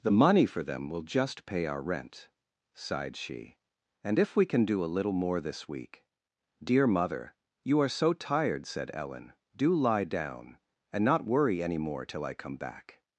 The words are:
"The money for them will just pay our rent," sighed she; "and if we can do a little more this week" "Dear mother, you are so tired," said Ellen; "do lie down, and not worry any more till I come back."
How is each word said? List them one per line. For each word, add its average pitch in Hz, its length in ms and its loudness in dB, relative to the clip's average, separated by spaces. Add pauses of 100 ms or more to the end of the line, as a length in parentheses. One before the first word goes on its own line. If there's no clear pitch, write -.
"The 107 80 2
money 143 360 6
for 85 160 -6
them 69 260 -6
will 82 140 -6
just 131 420 -4
pay 87 220 -2
our 71 140 -6
rent," 69 480 -8 (440)
sighed 69 420 -8
she; 57 420 -12 (460)
"and 107 140 2
if 196 180 2
we 202 120 6
can 117 180 4
do 98 180 0
a - 20 -2
little 95 260 0
more 90 280 0
this 76 280 -8
week" 67 380 -12 (580)
"Dear 131 240 4
mother, 87 480 0 (280)
you 143 160 2
are 139 100 2
so 160 240 2
tired," 143 520 -2
said - 280 -6
Ellen; 67 400 -10 (220)
"do 156 200 2
lie 117 300 2
down, 67 520 -6 (340)
and 104 140 2
not 143 200 2
worry 113 360 2
any 85 160 -2
more 76 280 -4
till 76 200 -8
I 67 100 -6
come 69 220 -10
back." - 460 -12 (160)